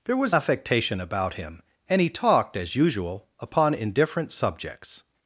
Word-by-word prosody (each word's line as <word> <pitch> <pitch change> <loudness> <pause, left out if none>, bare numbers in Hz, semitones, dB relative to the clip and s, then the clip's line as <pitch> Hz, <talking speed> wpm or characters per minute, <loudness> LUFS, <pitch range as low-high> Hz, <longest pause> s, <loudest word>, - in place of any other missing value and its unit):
There 245 +2 0
was 270 -8 +2
affectation 120 - +1
about 95 +1 -4
him; 80 +2 -12 0.3
and 190 0 +3
he 170 - +3
talked, 220 - +2
as 90 0 -5
usual, 100 - 0
upon 150 +5 +2
indifferent 150 - -1
subjects. - - -5
125 Hz, 150 wpm, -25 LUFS, -, 0.3 s, and